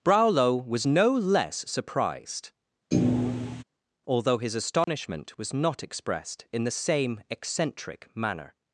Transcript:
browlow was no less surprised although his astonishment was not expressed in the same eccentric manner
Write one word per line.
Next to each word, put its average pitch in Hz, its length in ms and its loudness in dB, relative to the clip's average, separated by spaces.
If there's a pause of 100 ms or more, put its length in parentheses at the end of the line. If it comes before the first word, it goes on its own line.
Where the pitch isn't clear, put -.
browlow 147 600 4
was 117 220 0
no 180 260 6
less 185 560 2
surprised - 840 -4 (1500)
although 123 320 2
his 113 160 -4
astonishment 135 840 -2
was - 160 -8
not 147 300 -2
expressed - 720 -8
in 117 100 0
the 117 80 0
same 131 580 -2
eccentric - 840 -6
manner 95 400 -6 (180)